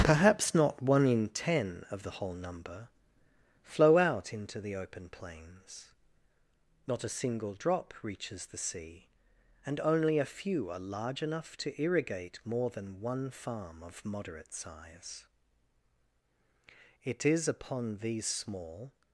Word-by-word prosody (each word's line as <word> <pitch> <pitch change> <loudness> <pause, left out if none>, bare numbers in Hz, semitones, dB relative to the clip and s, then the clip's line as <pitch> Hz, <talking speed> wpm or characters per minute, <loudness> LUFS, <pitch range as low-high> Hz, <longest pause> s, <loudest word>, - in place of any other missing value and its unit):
Perhaps 185 +7 +7
not 145 -3 +5
one 140 +2 +7
in 115 -5 +4
ten 100 - -1
of 100 -1 -7
the 100 -3 -9
whole 95 -3 -5
number 90 +4 -12 0.7
flow 155 +2 +8
out 170 -8 +2
into 105 0 -8
the 100 -1 -6
open 90 -1 -10
plains, 85 +1 -15 0.9
not - - -2
a - - -3
single 110 -6 -3
drop 170 - -1
reaches 105 -4 -8
the - - -16
sea, 80 +1 -6 0.6
and 145 +1 -3
only 155 0 +4
a 145 - +4
few 180 - -3
are 90 +1 -7
large 110 - -5
enough 160 +1 -5
to 145 -1 -5
irrigate 130 - -1
more 120 +2 -1
than 100 -3 -11
one 130 +3 -3
farm 100 -10 -9
of 85 +4 -15
moderate 105 -1 -9
size. 80 +1 -11 1.8
It - - -4
is 160 +1 +4
upon 120 -6 -4
these 115 0 -4
small 100 +6 -5
110 Hz, 135 wpm, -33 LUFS, 95-145 Hz, 1.8 s, flow